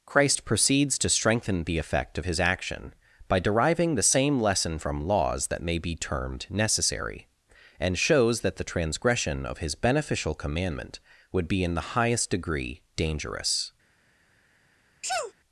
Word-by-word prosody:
Christ 140 -1 +4
proceeds 135 +5 +4
to - - +2
strengthen 110 -6 +2
the 85 -1 -3
effect 80 - -3
of - - -5
His - - -2
action - - -1 0.3
by 95 - +3
deriving 160 - +2
the - - -1
same 140 -2 +5
lesson 95 -6 +1
from 75 -1 -6
laws - - +1
that - - -5
may 85 0 -2
be 85 0 -6
termed 65 -6 -6
necessary, 110 +2 0 0.5
and 90 0 -1
shows 115 0 +4
that 95 -3 -2
the - - -6
transgression 80 - -1
of 60 - -8
His 80 -2 -4
beneficial 120 - 0
commandment 75 -1 -6 0.3
would 90 -4 -2
be 95 -2 0
in 85 0 -2
the 85 - -5
highest 120 0 +1
degree 75 - -4
dangerous. 80 -2 -2
95 Hz, 145 wpm, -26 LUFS, 80-120 Hz, 0.5 s, same